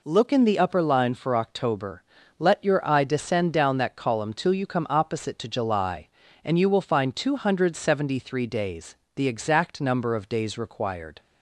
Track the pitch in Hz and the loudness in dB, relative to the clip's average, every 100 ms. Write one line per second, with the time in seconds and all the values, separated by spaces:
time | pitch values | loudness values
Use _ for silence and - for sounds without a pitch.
0 | 147 180 247 277 226 180 180 185 160 131 | 2 2 4 4 4 4 2 2 2 2
1 | 123 123 135 120 113 - 123 104 98 82 | 2 -2 0 0 -2 -4 -2 -2 -6 -12
2 | _ _ _ _ 160 208 196 190 - 147 | _ _ _ _ 2 2 2 0 2 2
3 | 135 147 - 175 175 156 139 131 120 - | 2 -2 0 0 2 2 2 2 -2 -2
4 | 135 113 107 110 180 190 196 180 147 147 | -2 -2 -2 -2 -2 -2 -2 -4 0 0
5 | 156 156 - - 120 123 113 104 92 85 | 0 -6 -8 -10 -8 -4 0 0 0 -6
6 | - _ _ _ - 170 196 196 - 151 | -12 _ _ _ -2 2 2 2 2 0
7 | 131 - 269 277 208 190 180 160 - 147 | 0 -4 -4 -2 -2 0 0 0 -2 -2
8 | 143 131 - 127 123 117 98 82 - - | -2 -4 -6 -6 -4 -4 -6 -8 -14 -20
9 | _ - 135 113 - 156 175 - 135 127 | _ -4 -2 -2 0 2 0 -4 -2 0
10 | 117 113 98 113 110 117 110 - 104 90 | -2 -4 -4 -4 -4 -6 -10 -6 -6 -6
11 | 80 - _ _ | -12 -18 _ _